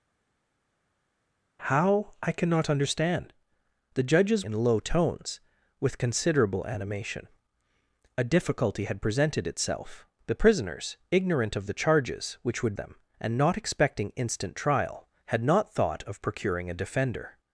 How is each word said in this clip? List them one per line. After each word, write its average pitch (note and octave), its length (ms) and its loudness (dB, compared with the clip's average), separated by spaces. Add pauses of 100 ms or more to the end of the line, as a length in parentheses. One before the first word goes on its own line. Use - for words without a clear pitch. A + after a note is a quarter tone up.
(1600)
How, G3 580 0
I E3 100 -2
cannot E3 380 0
understand." D3+ 640 -2 (580)
The B2+ 100 0
judges F#3+ 440 4
in A2 100 -6
low A2+ 260 4
tones - 640 0 (400)
with C#3 180 -2
considerable A#2 680 2
animation. G2+ 600 -6 (880)
A B2+ 60 0
difficulty A#2+ 640 0
had G2+ 160 -4
presented A#2 460 0
itself. - 580 -6 (220)
The A2+ 80 -2
prisoners, C3 600 2 (140)
ignorant E3+ 460 2
of G2 100 -4
the G2+ 60 -4
charges - 720 0
which - 200 -2
would G#2 140 0
them, - 200 -12 (240)
and A2+ 180 -2
not D3+ 180 4
expecting - 600 -2
instant A2+ 400 -6
trial, - 520 -2 (180)
had A2+ 160 -2
not D#3+ 300 2
thought E2 300 0
of - 180 -10
procuring F2+ 480 -4
a F2 60 -6
defender. G2 640 -4 (140)